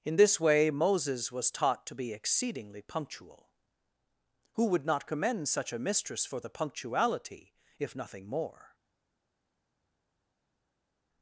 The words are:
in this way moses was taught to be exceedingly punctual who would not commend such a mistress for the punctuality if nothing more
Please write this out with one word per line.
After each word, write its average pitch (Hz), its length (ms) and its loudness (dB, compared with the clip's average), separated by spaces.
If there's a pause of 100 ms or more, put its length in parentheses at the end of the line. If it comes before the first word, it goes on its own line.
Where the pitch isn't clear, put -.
in 160 140 0
this 202 240 8
way 156 320 6
moses 143 600 0
was 123 200 -2
taught 135 360 0
to 131 80 -12
be 120 180 -4
exceedingly 107 680 -4
punctual - 680 -10 (1040)
who 226 140 2
would 170 180 2
not 151 220 0
commend 165 420 -2
such - 240 -2
a 117 60 -4
mistress 131 460 -2
for 131 140 -6
the 113 100 -8
punctuality 143 1040 -4 (260)
if 139 180 -6
nothing 101 300 -10
more 135 420 -6 (2500)